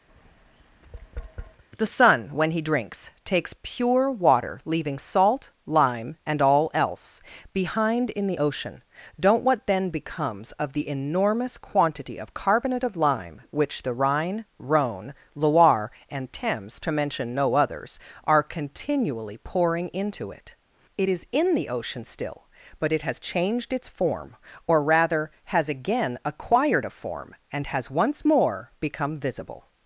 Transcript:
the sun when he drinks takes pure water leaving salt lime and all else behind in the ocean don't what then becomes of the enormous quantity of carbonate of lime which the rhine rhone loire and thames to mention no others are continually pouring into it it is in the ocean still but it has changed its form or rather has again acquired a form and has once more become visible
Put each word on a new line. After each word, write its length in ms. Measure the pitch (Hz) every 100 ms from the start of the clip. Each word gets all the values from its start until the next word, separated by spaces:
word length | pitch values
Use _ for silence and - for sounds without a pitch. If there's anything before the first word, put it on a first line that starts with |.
| _ - _ _ _ _ _ _ - - - - - - - _ _ -
the 80 | 220
sun 460 | - 233 135 113
when 180 | 147 156
he 100 | 165
drinks 480 | 156 147 95 - - _
takes 320 | - 185 - -
pure 480 | - - 240 254 269
water 500 | 240 170 123 82 101
leaving 360 | - 165 147 139
salt 500 | - 196 196 269 - _ -
lime 520 | 156 135 120 117 160
and 160 | - 151
all 300 | 135 143 160
else 480 | 156 113 87 - - - - -
behind 600 | 196 180 220 220 240 247
in 160 | - 196
the 100 |
ocean 480 | 180 147 - 110 71 _ - - -
don't 280 | 185 226
what 220 | 254 254 -
then 220 | 190 190
becomes 640 | 151 - - 143 98 107
of 200 | - 147
the 160 | 147 143
enormous 680 | 139 139 175 202 226 247 -
quantity 640 | - 202 165 - 135 113
of 140 | 107
carbonate 500 | - - 226 254 254
of 140 | 240 180
lime 460 | 151 123 87 110 -
which 320 | 143 143 -
the 100 | 131
rhine 520 | 120 135 147 170 214 220 _
rhone 540 | 123 151 131 95 110 - _
loire 600 | 143 151 156 165 113 107 - _
and 240 | 139 131
thames 440 | - 240 123 101 -
to 100 | -
mention 420 | 151 143 - 120
no 220 | 127 135
others 460 | 131 135 78 - - - -
are 180 | - 156
continually 960 | - 170 143 - - 285 202 113 107 107
pouring 500 | - 185 170 165 180
into 440 | 185 208 - 101
it 240 | - - - _ _ _ -
it 120 | 190
is 200 | 180 -
in 240 | 285 359
the 140 | 285 143
ocean 340 | 123 117 123
still 440 | 113 - 101 - _ _ - -
but 140 | 151
it 100 | 156
has 160 | 147 123
changed 560 | - 180 185 240 -
its 120 | 254 -
form 500 | - 170 90 69 - - - -
or 160 | 160
rather 480 | 143 160 165 156 156 _
has 240 | - 180 147
again 500 | 135 127 240 147 123
acquired 640 | 151 - - 240 294 170 107
a 40 |
form 440 | - 98 78 - - _
and 140 | 143 139
has 240 | 135 -
once 360 | 139 226 294
more 460 | 302 294 147 98 120 _
become 400 | 151 - 147 156
visible 480 | 135 - - - _ _